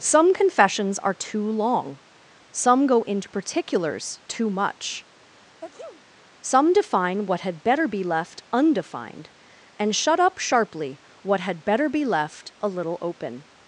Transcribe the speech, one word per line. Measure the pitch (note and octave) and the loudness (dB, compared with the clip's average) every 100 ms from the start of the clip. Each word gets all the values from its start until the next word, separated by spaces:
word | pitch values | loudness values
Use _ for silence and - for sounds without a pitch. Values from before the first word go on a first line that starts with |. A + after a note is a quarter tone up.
Some | - D4+ F4 | 4 4 6
Confessions | F#4+ G4 - G3 - G3 G3 | 4 2 4 4 4 -4 -2
are | G3 | -4
too | F#3 - G#3+ | -4 -6 -4
long. | G#3 A3 A3 A3 C#3 C#3 _ - - - _ | -2 -2 0 0 -4 -14 _ -20 -20 -20 _
Some | - B3 B3+ C#4 | 0 4 4 6
go | A#3 | 4
into | - G3+ - | 2 -4 -4
particulars | G3+ - E4 - G#3+ D#3+ G#2 - - - | -8 -4 -6 -2 -2 -2 -4 -10 -14 -12
too | - A3 | -4 -2
much. | F#3+ G3 - - - - _ - - - - D#4+ - C#5+ G4 _ - - _ | 0 -4 -4 -10 -12 -16 _ -20 -20 -20 -18 -18 -16 -18 -18 _ -20 -20 _
Some | - C4 D#4 | 0 4 6
define | F4+ - G3+ F3+ F#3+ G3 | 4 2 0 0 -2 -2
what | F3 | -2
had | F#3+ D#3+ | -4 -2
better | A3+ C#4+ D#4 | 0 0 0
be | G3+ | -2
left | F3+ D#3+ E3+ - _ | -2 -2 -4 -14 _
undefined, | A#3+ D#4+ A3 - B2+ A2+ - D#3+ _ - - - - | 2 2 2 -4 -12 -12 -16 -20 _ -20 -20 -20 -4
and | G#3 | -2
shut | G#3 D4+ E4+ | 0 2 4
up | F4+ - | 2 0
sharply | - B3 G#3+ D#3 C#3+ C#3+ - - | 0 0 0 -4 -8 -10 -20 -12
what | F#3+ G3 | -2 -2
had | F#3 E3+ | -2 -6
better | G3+ A3 D4+ | -2 0 0
be | D4+ | 0
left | C4+ E3 D3+ - - _ | 0 0 -2 -8 -20 _
a | G#3 | -6
little | F#3 E3 F3 | -4 -6 -6
open. | F3 E3+ C#3+ B2 - _ | -8 -8 -10 -12 -18 _